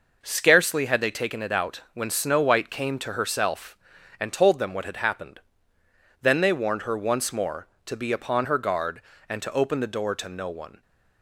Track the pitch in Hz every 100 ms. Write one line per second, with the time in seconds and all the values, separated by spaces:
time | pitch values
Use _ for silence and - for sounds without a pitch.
0 | _ _ - - - 165 - 151 131 120
1 | 113 - 117 113 107 101 90 - - -
2 | 113 - 143 147 143 117 110 - 135 135
3 | - 107 104 - 101 80 - - _ -
4 | - - 110 - 196 147 98 95 98 -
5 | 113 101 73 - _ _ _ _ _ _
6 | _ _ 127 143 190 160 107 107 117 110
7 | 104 123 - 117 90 78 - _ - 113
8 | 120 113 - 123 127 143 107 90 82 85
9 | - - - 107 - 135 139 143 117 107
10 | 104 101 92 92 92 82 78 - _ _
11 | _ _